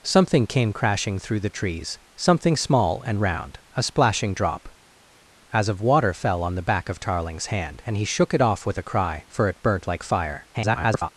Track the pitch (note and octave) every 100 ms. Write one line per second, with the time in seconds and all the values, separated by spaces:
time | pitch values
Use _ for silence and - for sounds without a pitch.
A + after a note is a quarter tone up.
0 | - F#3+ F#3 D#3 A2 C3+ A#2 - A2 G2+
1 | - F#2+ - A2 G2 - G2 E2 D2+ -
2 | - - - E3+ E3+ D#3 - C3+ F2+ G#2
3 | B2 G2+ G2+ D#2+ - - _ - - -
4 | B2 - G#2+ F#2+ F2+ D#2 - - _ _
5 | _ _ _ _ _ A2 G#2+ F#2+ A2+ D3
6 | G#2 E2+ A2+ F2+ F2 F#2 F2 G2 - F#2
7 | - F2 E2 D#2+ - G#2 D#2 D2 - G#2
8 | G#2+ - F3 D3+ A#2+ G2 - G2 - A2
9 | F2+ D#2 - - G#2 - A#2 F#2+ - F2
10 | - G2 D#2+ C#2+ - - G#2+ A#2 A2+ G#2+
11 | -